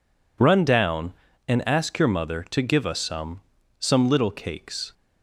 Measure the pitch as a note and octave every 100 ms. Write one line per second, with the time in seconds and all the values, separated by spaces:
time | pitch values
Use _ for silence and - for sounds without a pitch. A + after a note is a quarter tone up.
0 | _ _ _ _ C3 G3 C#3+ A#2+ F#2 D#2+
1 | E2+ - _ _ - A#2+ - D3+ D3+ -
2 | C#3+ F2+ D#2 E2 - - B2+ D3+ G2 E2
3 | - E2 D#2+ F2+ _ _ _ _ - C3
4 | B2+ C#3+ G#2+ - - D#2 - - - _
5 | _ _